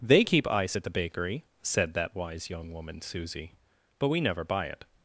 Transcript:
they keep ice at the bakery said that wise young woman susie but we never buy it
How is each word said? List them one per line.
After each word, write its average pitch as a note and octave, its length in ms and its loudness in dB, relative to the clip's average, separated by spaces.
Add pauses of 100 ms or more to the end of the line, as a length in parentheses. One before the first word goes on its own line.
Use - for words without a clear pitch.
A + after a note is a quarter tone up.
they D3 220 8
keep E3+ 260 4
ice G2+ 280 2
at G2 80 -2
the F#2+ 80 -6
bakery F2+ 540 -4 (180)
said E2 320 0
that E2+ 200 -2
wise E2 360 -8
young E2 200 -8
woman D#2+ 300 -10
susie E2 560 -10 (420)
but C#3+ 120 0
we E3 100 0
never F2 240 -2
buy F#2+ 220 -2
it C#2+ 180 -12 (200)